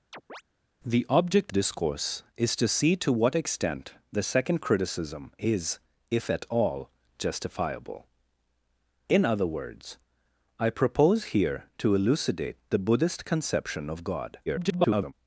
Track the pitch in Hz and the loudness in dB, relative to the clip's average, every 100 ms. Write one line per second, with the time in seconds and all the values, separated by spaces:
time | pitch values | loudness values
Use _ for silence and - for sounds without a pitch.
0 | _ - _ 359 _ _ _ _ 127 120 | _ -18 _ -18 _ _ _ _ 0 0
1 | - 143 180 202 - 98 95 - 80 71 | 4 2 4 0 2 0 0 -2 -2 -2
2 | - - _ - 113 - 113 - 151 185 | -6 -8 _ -4 -2 0 0 2 2 2
3 | - 120 117 170 - - 87 69 - - | 0 2 2 2 -4 -2 -2 -2 -10 -20
4 | _ 104 - 131 - 170 - 101 92 - | _ -4 0 0 2 -2 2 2 2 -4
5 | 78 76 65 _ 110 104 82 - _ _ | -6 -8 -14 _ 0 0 -2 -8 _ _
6 | _ 117 - 80 - 117 101 69 65 _ | _ -2 0 -4 -2 0 0 -2 -10 _
7 | _ - 87 - 90 - 80 62 - - | _ -4 -4 -4 -8 -4 -4 -4 -10 -14
8 | - _ _ _ _ _ _ _ _ _ | -16 _ _ _ _ _ _ _ _ _
9 | - 180 147 107 90 76 62 55 - - | 2 4 4 2 0 -2 -8 -14 -18 -20
10 | _ _ _ _ _ - 113 - 123 - | _ _ _ _ _ -2 -2 2 0 6
11 | 151 220 - 104 82 67 - - 110 98 | 4 4 0 0 2 -2 -10 -2 2 4
12 | 101 156 - 85 69 60 _ 110 95 117 | 4 2 0 -2 -6 -8 _ 0 2 2
13 | 170 - - 160 - 80 - - 73 82 | 2 -4 -4 -4 0 -2 -2 -8 -6 -6
14 | 85 82 57 - 82 73 87 180 165 104 | -4 -6 -8 -8 -4 -2 -2 2 2 2
15 | 76 - | -2 -10